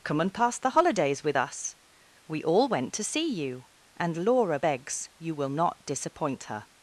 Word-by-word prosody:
"Come 155 0 0
and 190 +3 0
pass 240 +1 +2
the 260 - 0
holidays 275 - +4
with 150 -2 +1
us. - - -1 0.5
We 155 -1 -5
all 195 - +5
went - - -2
to 215 - -2
see 310 +9 0
you, 135 - -5 0.3
and 170 0 -2
Laura 230 - +4
begs 140 -3 -1
you 165 -1 -6
will 140 -2 -3
not 165 +5 -1
disappoint 145 -1 -4
her." 105 0 -9
165 Hz, 185 wpm, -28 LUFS, 140-230 Hz, 0.5 s, all